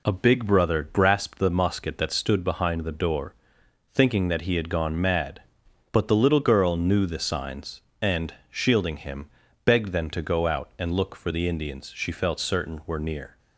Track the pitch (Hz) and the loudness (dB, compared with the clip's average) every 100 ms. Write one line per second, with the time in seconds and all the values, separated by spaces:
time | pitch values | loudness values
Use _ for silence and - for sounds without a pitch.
0 | - 95 120 127 107 98 85 80 73 - | -2 2 4 4 4 4 4 0 0 4
1 | 95 101 - - 95 87 90 - - - | 4 4 -2 -2 0 2 0 -2 -8 -4
2 | 82 - - 101 90 82 87 82 80 78 | -4 -2 0 0 0 -2 -2 -2 -6 -2
3 | 85 76 69 _ _ _ _ _ _ - | -2 -2 -6 _ _ _ _ _ _ 2
4 | 131 107 90 82 85 87 82 85 80 80 | 2 2 0 0 0 -2 0 -2 0 0
5 | 92 87 69 - _ _ _ _ _ 110 | 0 0 -2 -10 _ _ _ _ _ 0
6 | 101 107 135 151 135 107 90 85 87 101 | 4 4 4 4 4 4 4 2 2 2
7 | 95 78 - 73 69 69 - - _ _ | 0 -4 -4 -4 -6 -10 -14 -20 _ _
8 | 104 85 82 - _ - - 113 85 78 | -2 -2 -4 -10 _ -4 2 2 0 -6
9 | 73 69 71 _ _ _ - 120 104 87 | -10 -10 -12 _ _ _ 2 2 2 -4
10 | 80 87 80 85 85 73 - - 85 90 | -2 -6 -2 0 0 -2 -6 -6 -2 0
11 | - - - 85 87 80 76 69 - - | -2 -4 -4 -2 -2 -2 -6 -8 -14 -8
12 | - - 90 78 - 92 82 78 - 80 | -8 -2 -4 -2 -2 -2 -2 -10 -6 -4
13 | 78 76 - _ _ | -4 -6 -10 _ _